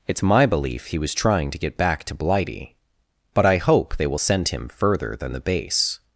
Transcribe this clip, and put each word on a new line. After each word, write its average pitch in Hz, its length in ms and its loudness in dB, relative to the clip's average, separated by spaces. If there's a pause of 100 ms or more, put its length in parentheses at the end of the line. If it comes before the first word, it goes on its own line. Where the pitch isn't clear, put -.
It's - 160 -2
my 107 220 6
belief 69 420 -2
he 85 100 -6
was 76 160 -2
trying 85 380 0
to - 60 -10
get - 200 -6
back 87 280 0
to - 100 -10
Blighty, 85 600 -4 (580)
but - 120 4
I 95 120 6
hope 127 400 2
they 76 100 -2
will 71 120 -2
send 92 340 0
him 60 180 -6
further 98 480 -2
than 64 180 -8
the 67 80 -8
base. - 600 -2 (140)